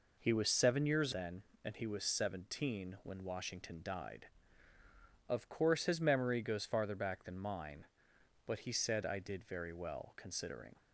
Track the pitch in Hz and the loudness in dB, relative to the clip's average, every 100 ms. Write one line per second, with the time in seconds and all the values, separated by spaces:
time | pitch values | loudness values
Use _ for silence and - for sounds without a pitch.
0 | _ _ 117 110 104 - 123 127 147 151 | _ _ 2 4 4 6 6 6 2 2
1 | 143 92 87 90 - - 110 107 113 104 | 2 0 -4 -6 -12 -8 -8 -4 -2 -2
2 | - - 104 92 92 - 147 104 92 95 | 0 0 0 -2 -8 -2 0 0 -4 -8
3 | - 95 95 92 - 92 - 82 90 92 | -8 -6 -4 -4 -4 -8 -10 -8 -4 -4
4 | 57 55 - - - - - - - - | -6 -10 -16 -20 -20 -20 -20 -20 -20 -20
5 | - - - - - - 160 160 - 165 | -20 -20 -2 -2 -2 2 4 6 4 4
6 | 160 135 123 120 110 107 - 113 104 98 | 6 6 4 2 2 0 2 2 2 0
7 | 101 92 - 92 101 95 76 73 - _ | -2 -2 -6 -4 -2 -2 -6 -10 -16 _
8 | _ - - _ - 110 127 117 - 110 | _ -20 -20 _ -6 -4 -2 -2 2 0
9 | 85 98 95 95 - 90 85 85 85 71 | 0 -2 -4 -6 -4 -6 -4 -6 -6 -6
10 | - - - - 85 62 52 - _ | -8 -12 -8 -6 -6 -8 -12 -18 _